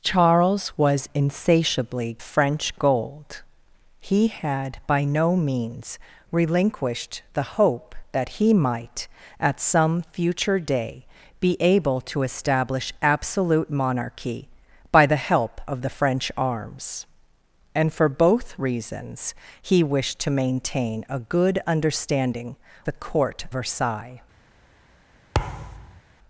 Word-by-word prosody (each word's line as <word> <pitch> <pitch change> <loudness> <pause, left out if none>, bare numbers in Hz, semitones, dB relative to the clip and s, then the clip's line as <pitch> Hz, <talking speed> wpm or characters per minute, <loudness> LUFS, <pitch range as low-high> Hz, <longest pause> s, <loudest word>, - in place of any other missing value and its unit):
Charles 180 +2 +4
was 140 -2 +2
insatiably 140 -6 +1
French 150 0 0
gold: 140 +1 -1 0.6
he 210 +3 +3
had 135 - -5
by 145 -1 +2
no 160 +5 +2
means 125 -7 -3 0.3
relinquished 170 - 0
the 145 - 0
hope 160 - +1 0.2
that 130 -2 -1
he 220 +1 +5
might, 120 - -1 0.3
at 140 -1 +1
some 165 0 +3
future 180 +3 0
day, 130 -5 -3 0.4
be 180 -2 +2
able 170 -7 +3
to 140 +3 -4
establish 130 0 -1
absolute 160 +2 +2
monarchy 130 -1 -3 0.4
by 160 -2 +10
the 150 +1 +3
help 120 -4 0
of 140 -4 -6
the 135 - -3
French 130 -1 0
arms; 120 -5 -5 0.7
and 155 +1 +2
for 155 0 +3
both 170 - +3
reasons 120 - -5 0.3
he 185 -2 +4
wished 140 -5 -1
to 140 -3 0
maintain 130 -3 -2
a 135 +1 -4
good 180 - +1
understanding 135 -6 -1 0.3
the - - -3
court - - -2
Versailles. 120 -1 -4
140 Hz, 105 wpm, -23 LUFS, 130-165 Hz, 0.7 s, by